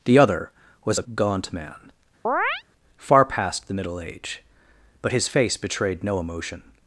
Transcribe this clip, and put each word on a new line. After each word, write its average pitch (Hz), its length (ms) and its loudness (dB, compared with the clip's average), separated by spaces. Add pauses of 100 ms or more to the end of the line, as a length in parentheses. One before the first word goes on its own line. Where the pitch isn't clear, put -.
The 123 120 6
other 101 340 4 (320)
was 107 160 0
a - 60 -2 (100)
gaunt 101 400 -2
man, - 380 -12 (1080)
far 135 280 6
past - 420 -6
the 101 60 -8
middle 87 260 -6
age, - 440 -12 (580)
but 110 100 -2
his 123 160 0
face 123 300 0
betrayed 95 460 -4
no 101 160 0
emotion. 82 540 -10 (120)